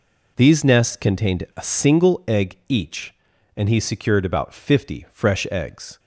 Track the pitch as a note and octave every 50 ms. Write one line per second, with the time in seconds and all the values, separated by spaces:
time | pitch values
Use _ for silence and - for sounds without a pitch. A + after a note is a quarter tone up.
0 | _ _ _ _ _ _ _ - A#2 C#3+ E3 D3 - C#3 B2 A#2+ A#2 - - _
1 | - G#2+ G2 F2+ A2 G2 F#2 E2+ - _ _ - - - - - - C#3+ D3+ E3+
2 | F3 F#3 F3 - _ - A2+ G#2 G2 F#2 - _ _ _ C#3 A2 D#2+ - - -
3 | - - _ _ _ _ _ _ _ _ _ - G#2 G2+ A#2 A2 - - A2+ -
4 | - A#2 G#2 G2+ F#2 F2+ F2 D#2 C2 - - - _ - D3 C3 - - D#2+ D2
5 | - _ _ _ - G#2+ G2 - - - G2+ F#2 D2 B1+ - - - - - _
6 | _